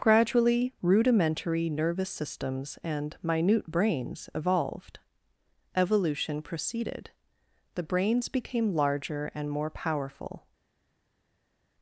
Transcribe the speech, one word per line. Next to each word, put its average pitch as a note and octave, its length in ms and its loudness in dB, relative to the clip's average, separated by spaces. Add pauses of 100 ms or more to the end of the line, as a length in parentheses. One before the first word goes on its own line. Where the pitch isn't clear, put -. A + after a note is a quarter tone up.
Gradually A#3 800 4
rudimentary F3 880 4
nervous E3 400 -2
systems C3+ 760 -6
and D3+ 380 -4
minute E3+ 460 2
brains E3 680 -2
evolved. E3 640 -2 (800)
Evolution F3 680 0
proceeded. - 720 -6 (640)
The F3+ 80 -4
brains G3+ 440 0
became A#3 460 0
larger D3 600 0
and D3 160 -4
more D3 180 -2
powerful. - 800 -6 (1300)